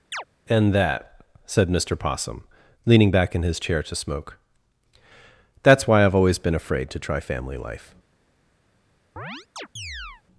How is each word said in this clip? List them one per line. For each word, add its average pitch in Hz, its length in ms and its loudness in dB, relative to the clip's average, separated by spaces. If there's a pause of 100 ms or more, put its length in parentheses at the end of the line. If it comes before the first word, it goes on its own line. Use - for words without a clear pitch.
(500)
"And 107 240 2
that," 82 520 -4 (200)
said 92 240 0
Mister 85 280 -2
'Possum, 65 480 -8 (400)
leaning 110 260 6
back 90 240 0
in 85 60 0
his 85 180 -2
chair 78 240 -4
to - 120 -12
smoke, - 420 -10 (1200)
"that's 135 240 6
why 104 200 6
I've 95 100 2
always 92 220 4
been 82 180 -4
afraid 67 360 -6
to 76 80 -10
try 73 200 -6
family 65 380 -8
life. 58 360 -14 (2500)